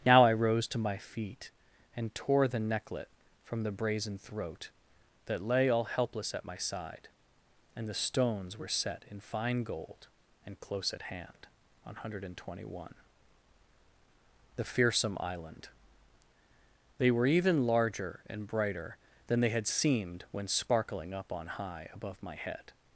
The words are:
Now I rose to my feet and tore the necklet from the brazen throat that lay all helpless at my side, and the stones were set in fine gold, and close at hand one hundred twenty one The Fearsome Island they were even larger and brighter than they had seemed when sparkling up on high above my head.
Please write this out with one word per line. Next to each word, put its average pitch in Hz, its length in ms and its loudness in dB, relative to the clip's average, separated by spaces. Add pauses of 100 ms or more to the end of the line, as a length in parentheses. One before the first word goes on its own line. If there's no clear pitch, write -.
Now 127 200 12
I 113 80 6
rose 113 360 2
to - 80 -4
my 107 200 -2
feet - 540 -10 (440)
and 117 200 -4
tore 139 320 4
the 117 120 0
necklet 110 500 -2 (340)
from 113 200 -4
the 107 80 0
brazen 107 460 -2
throat 95 520 -8 (580)
that 101 200 -2
lay 131 220 4
all 117 180 2
helpless - 460 -2
at 95 120 -6
my 90 120 -8
side, - 520 -6 (680)
and 113 120 -4
the 104 60 -6
stones 107 640 0
were - 100 -10
set - 440 -2
in 104 80 -10
fine 120 440 -2
gold, - 440 -8 (360)
and 98 160 -12
close - 320 -4
at - 220 -10
hand - 340 -12 (360)
one 107 140 -12
hundred 104 280 -8 (100)
twenty 92 400 -10
one 87 200 -14 (1600)
The 113 80 -4
Fearsome 113 560 2
Island 87 480 -8 (1300)
they 127 140 6
were 120 160 4
even 165 400 4
larger 113 600 0
and 104 200 -8
brighter 101 500 -2 (300)
than 120 140 4
they 120 80 4
had 110 180 0
seemed 101 640 0
when 101 160 -4
sparkling 95 680 0
up 95 180 -8
on 85 140 -6
high 85 480 -8
above 104 300 -8
my 85 120 -8
head. - 360 -10 (240)